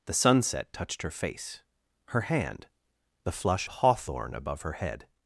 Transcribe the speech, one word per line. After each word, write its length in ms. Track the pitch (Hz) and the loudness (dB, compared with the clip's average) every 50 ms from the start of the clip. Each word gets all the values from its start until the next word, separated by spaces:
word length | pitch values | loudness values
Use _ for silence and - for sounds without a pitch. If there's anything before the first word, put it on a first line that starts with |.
| _ | _
The 60 | - - | -2 0
sunset 600 | - - 127 127 131 117 - - 67 - _ - | 4 6 8 8 6 4 2 -2 -4 -6 _ -8
touched 300 | - 90 - - - - | -8 -6 -6 -6 -6 -6
her 80 | 80 | -6
face, 500 | - - - 82 - - - - - - _ _ _ _ _ _ _ _ _ | -4 -4 -6 -6 -6 -8 -12 -14 -14 -16 _ _ _ _ _ _ _ _ _
her 160 | - - 120 | -2 0 0
hand, 440 | 110 - 165 147 87 65 - - - _ _ _ _ _ _ _ _ _ _ _ _ | 0 2 0 0 0 -2 -6 -10 -16 _ _ _ _ _ _ _ _ _ _ _ _
the 80 | 87 | -6
flush 360 | - - - 98 90 92 - - | -6 0 2 2 2 2 -2 -8
hawthorn 680 | - - - 127 123 - - - 69 62 57 62 60 | -4 4 4 4 4 4 -2 -6 -6 -6 -6 -6 -8
above 280 | 58 67 - 71 - | -8 -6 -6 -6 -4
her 100 | - 82 | -6 -8
head. 340 | - - - 69 55 - - _ _ _ _ | -6 -4 -4 -6 -6 -8 -14 _ _ _ _